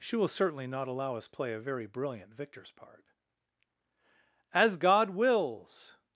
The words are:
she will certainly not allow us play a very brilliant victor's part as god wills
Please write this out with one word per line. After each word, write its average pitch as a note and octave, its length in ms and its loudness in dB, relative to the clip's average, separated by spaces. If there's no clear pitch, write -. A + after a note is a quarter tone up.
she - 140 -4
will G#3+ 120 4
certainly D3+ 380 0
not C3 220 -4
allow C3 280 -2
us A2 120 -8
play B2+ 260 -4
a A2 60 -6
very B2 260 -6
brilliant A2 480 -8
victor's C3 380 -14
part - 340 -20
as G3+ 240 4
god G3 360 4
wills F3+ 840 -2